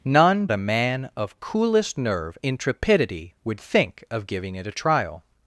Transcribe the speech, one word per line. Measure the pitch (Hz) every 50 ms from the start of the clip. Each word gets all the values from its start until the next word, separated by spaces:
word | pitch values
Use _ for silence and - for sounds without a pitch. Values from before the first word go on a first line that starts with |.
| _
None | 135 139 147 165 180 196 208 208 180
a | 107 98 98
man | 104 110 117 120 123 127 131 131 - _
of | - 107 101 - _
coolest | - - - 214 226 233 220 214 214 - -
nerve | - 127 113 98 87 80 82 - -
intrepidity | - 135 131 - - 139 123 _ - - 214 180 127 101 92 80 82 90 _ _ _
would | 113 110 104
think | - - - 220 143 90 - - - _
of | 117 113 101
giving | - 101 92 92 95 95
it | 92 92
a | 104
trial. | - - - 160 156 139 101 80 80 80 _ _ _ _ _